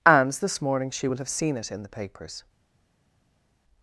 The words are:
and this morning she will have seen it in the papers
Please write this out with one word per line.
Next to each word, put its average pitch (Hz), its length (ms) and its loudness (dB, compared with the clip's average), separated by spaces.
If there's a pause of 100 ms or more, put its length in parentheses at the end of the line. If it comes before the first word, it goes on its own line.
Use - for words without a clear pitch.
and 135 260 8
this 185 320 -6
morning 135 260 -2
she - 180 -6
will 135 120 0
have 135 120 -8
seen 151 280 -2
it 110 140 -10
in 104 120 -8
the 101 60 -14
papers - 540 -12 (1400)